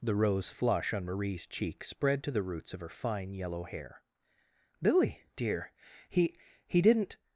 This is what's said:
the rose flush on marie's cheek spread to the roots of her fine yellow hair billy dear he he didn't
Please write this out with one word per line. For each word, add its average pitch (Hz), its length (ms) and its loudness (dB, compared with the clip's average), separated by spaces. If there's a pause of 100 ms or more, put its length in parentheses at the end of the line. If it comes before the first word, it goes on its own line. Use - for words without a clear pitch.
the 113 140 0
rose 101 360 2
flush 104 420 0
on 98 120 -4
marie's 98 400 -4
cheek - 380 -6
spread 139 400 -2
to 147 80 -4
the 117 100 2
roots 90 320 -6
of 92 60 -10
her 85 100 -8
fine 98 440 -4
yellow 87 300 -4
hair - 400 -12 (760)
billy 269 400 2 (140)
dear 101 380 -4 (360)
he 175 260 2 (320)
he 175 140 4
didn't 214 360 4 (180)